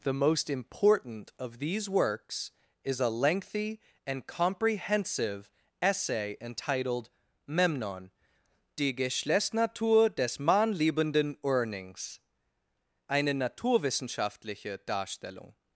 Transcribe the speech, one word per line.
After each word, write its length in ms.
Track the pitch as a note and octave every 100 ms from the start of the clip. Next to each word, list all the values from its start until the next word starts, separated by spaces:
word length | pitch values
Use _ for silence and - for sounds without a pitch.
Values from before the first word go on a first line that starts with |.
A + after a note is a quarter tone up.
The 120 | C#3
most 360 | C3+ C#3 D#3+ -
important 800 | C3 - - G#3 G#3 A#2+ A2 F#2+ -
of 220 | B2+ A#2
these 280 | D3+ G3+ G#3
works 640 | F#3+ B2 G#2+ _ - - _ _ _
is 160 | C3+ B2
a 100 | B2
lengthy 720 | A2+ C#3 F#3+ - G#3+ G#3+ A3 _ _ -
and 180 | C3+
comprehensive 1300 | - - F3 F#3+ A3 G#3 - G#3 G3 - A2+ G2+ G2+ _ _ _
Essay 580 | F#3 G3 - A#2 G#2 G#2
entitled 680 | A#2+ A#2+ - C3+ B2+ B2 A2+ _ _ _ -
"Memnon. 640 | D#3+ F3+ C#3+ G#2 F#2 F#2 _ _ _ _ _ _ -
Die 160 | C#3
Geschlechtsnatur 1160 | B2 B2+ - - F3+ - A3 A3+ - A3 A3 A3
des 240 | F3+ B2 -
mannliebenden 960 | C#3+ G3 A3+ F#3+ D#3 D3+ D#3 D3+ D3 C#3
Urnings. 760 | C#3+ C3 A#2 G2 F#2 F#2+ - - _ _ _ _ _ _ _ _ -
Eine 280 | C#3+ D3
naturwissenschaftliche 1400 | C#3 B2+ - A#3+ A#3 C#3+ - B2 - G#2 - G#2+ G2+ G#2 G2
Darstellung. 760 | - G2+ F#2+ - F#2+ F#2+ F#2 _ _